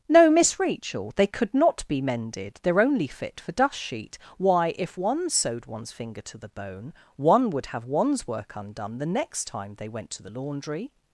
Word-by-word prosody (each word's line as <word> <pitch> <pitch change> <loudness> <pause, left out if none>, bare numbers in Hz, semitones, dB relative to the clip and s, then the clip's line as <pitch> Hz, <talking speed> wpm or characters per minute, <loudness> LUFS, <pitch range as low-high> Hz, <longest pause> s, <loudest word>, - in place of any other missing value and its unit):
No, 330 0 +10
Miss 335 +3 +6
Rachel, 385 - -3
they 200 0 +5
could 215 +1 -3
not 315 +3 +3
be 145 -3 -2
mended; 115 -6 -6
they're 180 +3 +4
only 265 +4 +3
fit - - -10
for - - -10
dust 270 +2 +1
sheet. 110 -5 -9 0.2
Why, 180 -3 +3
if 185 0 -6
one 245 - -1
sewed 115 - +1
one's 110 0 -11
finger 115 -3 -11
to 110 - -14
the 110 -2 -16
bone, 100 - -13 0.2
one 175 - +5
would 135 -8 -4
have 120 -1 -8
one's 235 - 0
work 105 -2 -8
undone 105 +3 -10
the 145 - -4
next 275 - -2
time 100 +1 -10
they 105 +1 -11
went 110 -2 -11
to - - -8
the 95 - -16
laundry." 145 - -8
140 Hz, 200 wpm, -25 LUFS, -, 0.2 s, No